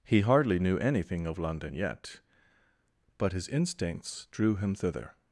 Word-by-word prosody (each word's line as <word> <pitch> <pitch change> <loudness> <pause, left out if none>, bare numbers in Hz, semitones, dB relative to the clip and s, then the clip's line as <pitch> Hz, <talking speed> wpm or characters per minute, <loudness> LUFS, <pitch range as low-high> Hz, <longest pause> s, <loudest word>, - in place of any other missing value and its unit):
He 110 -2 +5
hardly 120 -4 +5
knew 95 +1 +2
anything 90 -9 0
of 80 - -5
London 80 -2 -5
yet, - - -6 1.0
but 95 -2 0
his 90 -1 -4
instincts 140 - -3
drew 110 0 +2
him 100 0 -1
thither. 90 -4 -4
95 Hz, 145 wpm, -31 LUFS, 85-110 Hz, 1.0 s, He